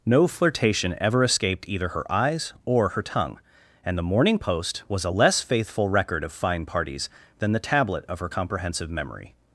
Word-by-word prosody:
No 135 +10 +6
flirtation 110 - +2
ever 110 +6 +3
escaped 95 -6 +2
either 95 -3 -3
her - - -6
eyes 150 +5 0
or 125 -1 +3
her - - -4
tongue, - - -3 0.5
and 90 0 -2
the 85 - -2
Morning 105 - +4
Post 90 - -3
was 100 -3 -3
a 85 - -1
less 100 - +5
faithful 110 -4 -1
record 100 0 +1
of - - -6
fine 85 -3 -2
parties, 70 -6 -4 0.3
than 105 0 0
the 115 - +2
tablet - - +1
of - - -7
her - - -5
comprehensive 90 -3 -4
memory. 75 -7 -8
100 Hz, 180 wpm, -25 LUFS, 90-120 Hz, 0.5 s, No